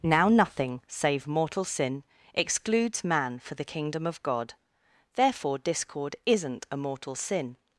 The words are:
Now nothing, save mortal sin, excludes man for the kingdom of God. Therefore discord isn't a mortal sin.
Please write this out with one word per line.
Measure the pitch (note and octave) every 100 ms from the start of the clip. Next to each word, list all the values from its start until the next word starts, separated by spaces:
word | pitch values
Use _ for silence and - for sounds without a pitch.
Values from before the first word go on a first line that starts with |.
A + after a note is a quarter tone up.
Now | E3 D#3 F#3+
nothing, | A3+ F#3+ - C3 B2 _
save | - D3 C#3+ D3
mortal | D3+ D#3 -
sin, | F#3 - C3 C3+ - _ _
excludes | - E3+ - - A3+ A#3 -
man | F3+ D#3+ B2+ B2
for | -
the | D3
kingdom | C#3+ E3 D3+ D#3 E3
of | D#3+
God. | D3 A#2+ A#2 - _ _ _ _ _
Therefore | - C4 - D3 C#3
discord | - - - D3 C#3+ -
isn't | - A3 D3 A#2+ -
a | C#3+
mortal | C#3+ C3+ -
sin. | C3 - F#3+ B2+ B2 _